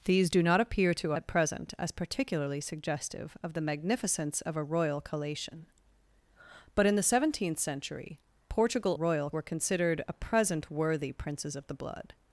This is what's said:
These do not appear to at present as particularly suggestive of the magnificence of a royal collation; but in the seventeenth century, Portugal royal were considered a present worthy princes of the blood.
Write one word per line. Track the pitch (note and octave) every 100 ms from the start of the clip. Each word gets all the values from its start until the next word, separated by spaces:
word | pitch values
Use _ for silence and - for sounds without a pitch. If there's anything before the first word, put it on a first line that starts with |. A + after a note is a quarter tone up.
These | - F#3 F3+
do | F3+
not | E3+ F3+
appear | A#3 - F3+
to | E3+ D#3+
at | D3 -
present | F3+ D#3 - - -
as | -
particularly | - - - C4+ E3 C#3+ C#3+
suggestive | - D#3 E3 D3 - - D#3 -
of | E3+
the | D#3+
magnificence | D3+ D3 E3+ B3+ F#3+ - D3 -
of | -
a | D#3
royal | D3 E3 D#3+ D3
collation; | - D3+ D3 D3+ - D#3+ D#3+ _ _ _ _ _ _ _ - - -
but | -
in | G3+
the | G#3
seventeenth | F#3 A#3+ D#4 - F3+ D#3+
century, | - C#3 - - - D#3 _ _ _
Portugal | - A#3 B3 G3+
royal | D3 E3+ D#3 C#3+
were | D#3
considered | - D#3+ - F3+ E3+ D#3+ -
a |
present | - - A3+ G#3 D#3+ -
worthy | D3 D#3+ D#3+ D3+
princes | - D#3 D3 D3 C#3
of | -
the |
blood. | - C#3+ - - - _